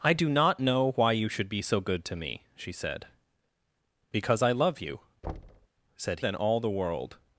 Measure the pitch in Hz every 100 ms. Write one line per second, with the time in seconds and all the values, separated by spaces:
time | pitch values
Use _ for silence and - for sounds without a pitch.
0 | 147 165 160 143 160 175 131 131 131 127
1 | 113 113 110 - 98 104 - 104 92 90
2 | - 87 76 - _ - - - 80 69
3 | - _ _ _ _ _ _ _ _ _
4 | _ 110 - 113 123 123 170 - 78 67
5 | _ _ - - - - _ _ _ -
6 | - 85 113 95 107 113 113 98 90 78
7 | 64 - _